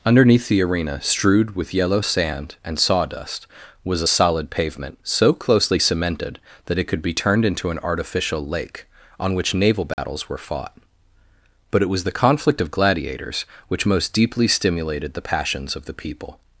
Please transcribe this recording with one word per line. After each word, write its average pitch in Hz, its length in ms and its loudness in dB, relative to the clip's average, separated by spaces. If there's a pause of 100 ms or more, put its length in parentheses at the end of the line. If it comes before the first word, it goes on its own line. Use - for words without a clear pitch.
Underneath 120 440 6
the 98 160 2
arena, 82 400 -2
strewed 104 520 2
with 90 200 -4
yellow 92 260 2
sand 76 640 -4
and 78 140 -6
sawdust, - 680 -2 (340)
was 90 180 -2
a 82 80 0
solid 82 440 2
pavement, 76 520 -6
so - 300 2
closely 98 460 2
cemented 85 600 -2 (280)
that 87 120 -2
it 90 80 -2
could 82 140 -2
be 85 140 -2
turned 107 320 2
into 90 240 -2
an 82 80 -4
artificial 82 680 -4
lake, - 380 -6 (340)
on 95 160 -2
which 92 200 -2
naval 98 320 2
battles - 420 -8
were 71 80 -6
fought. - 380 -8 (960)
But 101 100 2
it 95 80 2
was 92 160 -2
the 92 80 -2
conflict 147 480 2
of 80 100 -2
gladiators 87 760 -2 (220)
which - 180 -2
most 95 260 0
deeply 113 360 2
stimulated 80 680 -2
the - 120 -10
passions 73 480 -2
of 76 120 -10
the - 80 -10
people. - 460 -12 (200)